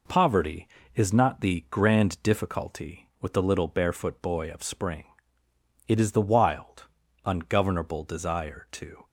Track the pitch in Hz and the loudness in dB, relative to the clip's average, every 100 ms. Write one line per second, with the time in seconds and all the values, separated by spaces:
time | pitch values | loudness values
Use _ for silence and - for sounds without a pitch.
0 | _ 185 175 98 80 78 - - _ - | _ 2 4 2 0 -8 -16 -20 _ -2
1 | 98 110 131 - 101 87 - - 104 107 | 2 4 2 2 -2 -2 -4 2 4 4
2 | 101 - 107 104 - - - - 78 - | 2 0 0 0 -2 -6 -8 -10 -14 -14
3 | _ _ 92 98 92 92 80 - 87 - | _ _ -4 0 2 2 0 0 -2 -2
4 | 90 - 92 85 80 - - - 95 78 | -8 -6 -6 -4 -6 -10 -12 -6 -6 -6
5 | - _ _ _ _ _ _ _ - 110 | -14 _ _ _ _ _ _ _ -2 0
6 | 107 113 101 117 95 71 - - - _ | 2 0 2 4 4 0 -12 -20 -20 _
7 | _ _ - 90 82 104 98 87 80 78 | _ _ -4 -4 0 0 2 -2 -4 -8
8 | 76 80 85 85 78 78 - - 78 - | -8 -8 -4 -4 -6 -14 -18 -16 -16 -18
9 | - | -20